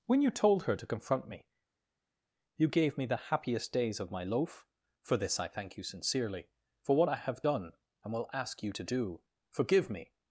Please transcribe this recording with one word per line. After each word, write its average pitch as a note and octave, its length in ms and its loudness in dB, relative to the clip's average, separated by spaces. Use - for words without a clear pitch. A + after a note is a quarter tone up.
When C4+ 160 6
you C#4 100 6
told G3+ 320 4
her G#2+ 120 2
to - 120 -10
confront - 400 -2
me, - 180 -12
you D#3 100 4
gave D#3 300 2
me C3+ 80 -2
the A#2+ 240 -4
happiest A#2+ 440 -2
days A#2 260 0
of F#2 120 -6
my F#2 120 -4
loaf. A#2+ 420 -2
For - 160 0
this G2 220 -2
I F2+ 80 -2
thank G2 300 -8
you F#2+ 60 -10
sincerely. G2 680 -4
For C#3 160 4
what D#3+ 120 6
I C#3+ 80 0
have - 260 -6
done A#2+ 320 -2
and G#2+ 80 -6
will A2+ 200 -4
ask C3+ 300 -6
you G#2 100 -4
to - 120 -8
do, A2 380 -4
forgive F#3 380 2
me! F2+ 240 -10